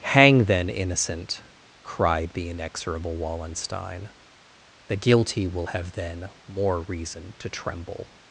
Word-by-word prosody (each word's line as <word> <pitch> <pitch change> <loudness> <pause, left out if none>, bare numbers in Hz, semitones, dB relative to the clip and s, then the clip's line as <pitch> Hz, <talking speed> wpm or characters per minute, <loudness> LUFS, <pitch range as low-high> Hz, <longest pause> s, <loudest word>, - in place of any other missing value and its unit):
"Hang 135 -3 +9
then 90 -3 +2
innocent," 90 -2 -2 0.4
cried 85 0 0
the 85 -2 -6
inexorable 85 0 -6
Wallenstein, 85 +4 -7 0.8
"the - - -1
guilty 115 -1 +3
will 90 -1 -5
have 90 +1 -6
then 85 +1 -8 0.2
more 95 -3 -1
reason 85 -2 -9
to - - -8
tremble." 85 - -9
90 Hz, 115 wpm, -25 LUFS, 85-100 Hz, 0.8 s, Hang